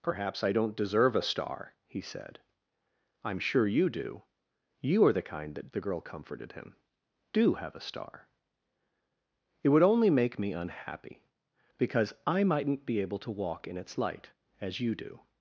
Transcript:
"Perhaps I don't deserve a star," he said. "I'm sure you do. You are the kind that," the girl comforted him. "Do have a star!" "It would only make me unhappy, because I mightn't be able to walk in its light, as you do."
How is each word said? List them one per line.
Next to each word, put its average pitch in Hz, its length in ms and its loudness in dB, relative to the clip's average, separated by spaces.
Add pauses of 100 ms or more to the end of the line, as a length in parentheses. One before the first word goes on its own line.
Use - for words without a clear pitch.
"Perhaps 101 420 -4
I 101 80 2
don't 110 240 0
deserve 107 400 2
a 95 60 4
star," - 540 -6 (120)
he 98 140 -10
said. - 380 -14 (840)
"I'm 98 160 -4
sure 113 280 2
you 147 220 2
do. - 340 -8 (560)
You 180 260 4
are 127 80 6
the 92 80 2
kind 76 340 -10
that," 82 180 -12
the 104 80 -2
girl 90 200 -4
comforted 73 520 -12
him. - 240 -16 (560)
"Do 214 220 4
have 80 200 -8
a - 60 -14
star!" - 480 -12 (1300)
"It 143 60 6
would 156 140 8
only 220 260 6
make 123 300 4
me 101 140 -2
unhappy, - 720 -10 (540)
because 117 380 2 (100)
I 185 200 2
mightn't 147 400 2
be 113 160 0
able 98 180 -4
to - 120 -8
walk 92 360 -6
in 90 100 -8
its - 200 -10
light, - 340 -6 (300)
as 95 180 -6
you 117 160 0
do." - 260 -12 (200)